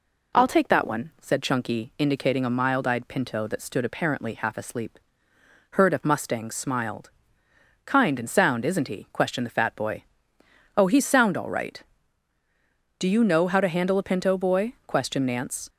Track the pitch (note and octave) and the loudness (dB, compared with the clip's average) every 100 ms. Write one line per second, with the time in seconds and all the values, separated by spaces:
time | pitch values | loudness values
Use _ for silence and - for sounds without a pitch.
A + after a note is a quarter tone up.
0 | _ _ _ - B3+ E4+ - E3 - A2 | _ _ _ 2 4 2 2 0 0 -6
1 | D#3+ _ - C#3 - B2+ A#2+ A#2 A2 - | -8 _ -4 -2 0 -2 -2 -6 -6 -2
2 | D3 C#3 C#3 C3 B2+ B2 C3 C3 C3 A#2+ | -2 0 0 0 -2 0 0 0 0 -2
3 | - C3+ B2 A2 G#2+ - - C#3 A#2+ - | -4 -6 -4 -4 -4 -8 -4 -4 -4 -4
4 | E3 C3 A2+ - A2+ - - B2 A2 _ | -4 -2 -6 -6 -6 -6 -8 -8 -8 _
5 | _ _ _ _ _ _ _ - F#3+ D3+ | _ _ _ _ _ _ _ 2 2 2
6 | D3 D3 - A#2 A2+ - - B2+ A2+ G2+ | 0 0 0 -6 -6 -8 -4 -4 -4 -8
7 | - _ _ _ _ _ _ _ - C#4 | -16 _ _ _ _ _ _ _ 2 4
8 | G#3+ B2+ A#2 - F3 A#2+ C3 F#3 C3 G2+ | 4 0 0 4 4 2 0 -2 -4 -6
9 | - - C3+ - A#2+ - A2+ - G#2+ F2 | -10 -2 -2 -2 -4 0 -2 -2 -6 -6
10 | _ _ _ _ _ _ _ - F#3 C4+ | _ _ _ _ _ _ _ 2 4 4
11 | - C4+ A3+ C3+ G2+ F#2 - - _ _ | 4 4 4 0 -4 -6 -6 -12 _ _
12 | _ _ _ _ _ _ _ _ _ _ | _ _ _ _ _ _ _ _ _ _
13 | F#3 G#3+ A3+ D#3+ F3+ F#3+ G3 F3 F#3 G3 | 0 2 4 4 4 2 2 0 0 0
14 | - F#3 F#3+ F#3+ F#3 F#3 A3+ - - C#3+ | 0 -2 0 0 0 0 -2 -8 -4 -4
15 | - C#3 C3 B2 C3+ - - | -2 -2 -2 -4 -6 -10 -12